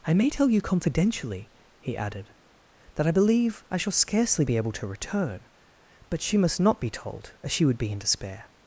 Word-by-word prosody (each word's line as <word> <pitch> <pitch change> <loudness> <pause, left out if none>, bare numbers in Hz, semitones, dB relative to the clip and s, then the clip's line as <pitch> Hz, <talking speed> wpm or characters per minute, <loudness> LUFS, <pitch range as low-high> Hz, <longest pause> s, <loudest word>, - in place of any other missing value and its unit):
"I 160 0 +1
may 235 +10 +4
tell 280 -2 +2
you 215 -3 +4
confidentially," 165 - -1 0.3
he - - -6
added, 105 -1 -8 0.6
"that 150 - -1
I 165 - +3
believe 225 +5 +2
I 185 - -3
shall 200 +3 -2
scarcely 210 -5 +3
be 125 -4 -1
able 110 0 -1
to 105 - -7
return, 110 - -5 0.6
but 165 - -4
she 210 - +1
must 180 -3 +2
not 215 +4 +4
be 120 -3 -5
told, - - -11
as - - -7
she 165 - +3
would 130 -3 +1
be 110 -3 -3
in 100 - -6
despair." 100 -1 -2
165 Hz, 200 wpm, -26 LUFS, -, 0.6 s, may